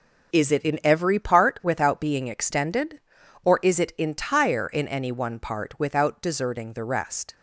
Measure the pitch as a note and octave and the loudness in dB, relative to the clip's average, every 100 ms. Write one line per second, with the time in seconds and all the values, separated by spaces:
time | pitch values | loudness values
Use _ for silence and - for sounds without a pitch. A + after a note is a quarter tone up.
0 | _ _ _ E3 C#3+ C#3+ D#3 D3+ D3+ D#3+ | _ _ _ 2 2 2 0 0 2 4
1 | F3+ G#3 - F3 A3+ - F3 D#3 C#3+ - | 4 0 4 6 6 0 -4 2 0 2
2 | D3+ C#3 B2+ - - D3 D3 A3+ D#4 D4 | -2 -2 -4 -6 -4 -2 -2 -2 -4 -10
3 | _ _ - - F#3 F3+ F#3 F3 E3 - | _ _ -20 -2 2 4 4 2 -2 -2
4 | D#3+ D3 - D4 C4+ A#2+ F#2+ D3 C#3+ C3+ | -6 -4 -2 2 2 0 -2 -4 -4 -4
5 | C3 B2 A#2+ A#2 - G#2+ - - C#3+ C#3+ | -4 -4 -6 -6 -8 -6 -8 -4 -2 2
6 | D3 - F3 D3 B2+ A#2 A2+ A2+ A2+ B2 | 0 -2 -6 -4 -4 -4 -8 -8 -4 -4
7 | - - - _ | -4 -10 -12 _